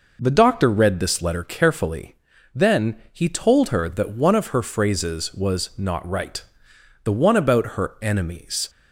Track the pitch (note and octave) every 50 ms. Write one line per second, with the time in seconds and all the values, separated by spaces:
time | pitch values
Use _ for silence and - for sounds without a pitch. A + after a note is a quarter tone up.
0 | _ _ _ - A#2 B2+ C#3 F#3 A3+ B3 B3 - D3+ B2 G#2 G#2 A2 G#2 F#2+ E2+
1 | F#2 F2+ - - E2+ E2+ E2+ F2 E2+ - - - E3 E3 - - - D#2+ D#2+ D2
2 | - - _ _ _ _ _ _ _ _ _ B2+ F3+ A3 G#3 B2 G#2+ A2 G#2+ -
3 | - - _ - E3+ E3+ - - - A3 B3+ D4 C4+ - - F2+ E2 E2+ E2 -
4 | G2+ - G#2 A#2 C#3+ F3 G#3+ A3 F3 - - B2+ A2 - - - G#2 G#2 G2+ F2+
5 | F#2 E2+ E2 D#2+ - - - F#2 F#2+ G2 F#2 F2+ - - - - G2 F#2+ E2+ D#2
6 | - F2 F#2 F#2 D#2+ - - - - _ _ _ _ _ - - - _ _ _
7 | _ A2 G2+ A2+ D3 G3+ A#3+ A3 D3+ C3 B2 A#2 A2+ A#2 - - F#2 - - -
8 | A2 G#2+ G#2 G2+ F2 E2 F2 - - - - - - - _ _ _ _